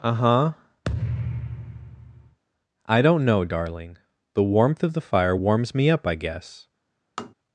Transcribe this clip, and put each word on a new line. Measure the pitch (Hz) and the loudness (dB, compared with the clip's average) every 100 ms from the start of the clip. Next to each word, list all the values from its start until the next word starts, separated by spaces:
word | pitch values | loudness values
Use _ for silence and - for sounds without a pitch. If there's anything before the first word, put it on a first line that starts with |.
"Uh | 113 | -2
huh. | 117 120 123 156 - _ _ - - - - - - - - - - - - - - - _ _ _ _ _ | 0 2 4 2 -4 _ _ -6 -4 -4 -4 -6 -6 -8 -12 -14 -16 -20 -20 -20 -20 -20 _ _ _ _ _
I | - 113 | 0 2
don't | 147 170 | 4 4
know, | 127 104 85 | 2 2 0
darling... | 85 85 85 85 85 _ _ _ | -4 -4 -8 -14 -18 _ _ _
the | - | 0
warmth | 101 104 127 156 | 2 4 4 2
of | 170 | -2
the | 165 | -4
fire | - 98 90 | 0 2 2
warms | 92 95 110 120 | 2 2 0 0
me | 131 143 | 0 0
up, | 160 90 | 0 -2
I | |
guess." | 82 80 82 - - _ _ _ _ _ - - _ _ | -4 -6 -8 -14 -20 _ _ _ _ _ -16 -16 _ _